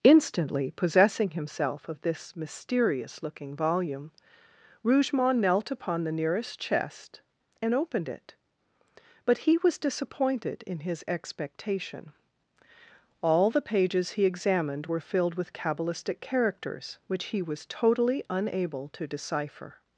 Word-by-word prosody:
Instantly 170 - +7
possessing 190 +3 +5
himself 150 -2 -4
of 160 -2 -8
this 165 +2 -4
mysterious 165 - -1
looking 150 -2 -8
volume, 160 -2 -1 0.7
Rougemont 260 +1 +4
knelt 195 0 +3
upon 175 -11 -3
the 160 - -2
nearest 160 +7 -1
chest, - - -3 0.4
and 225 +1 +2
opened 265 - -1
it. - - -11 0.9
But 245 -1 +4
he 320 +1 +5
was 350 -2 +3
disappointed 265 -3 -2
in 180 -5 -7
his 170 -1 -5
expectation. 170 +1 -5 1.1
All 165 +6 +5
the 295 - +3
pages 185 -5 +1
he 205 - 0
examined 175 -5 +1
were 165 0 -2
filled 175 0 0
with 180 0 -5
cabalistic 165 +1 -3
characters, 230 -7 -2
which 185 -1 -3
he 210 - -2
was 155 -3 -5
totally 240 +3 +2
unable 185 -7 -2
to 160 +2 -8
decipher. 145 0 -6
180 Hz, 125 wpm, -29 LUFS, 160-225 Hz, 1.1 s, Instantly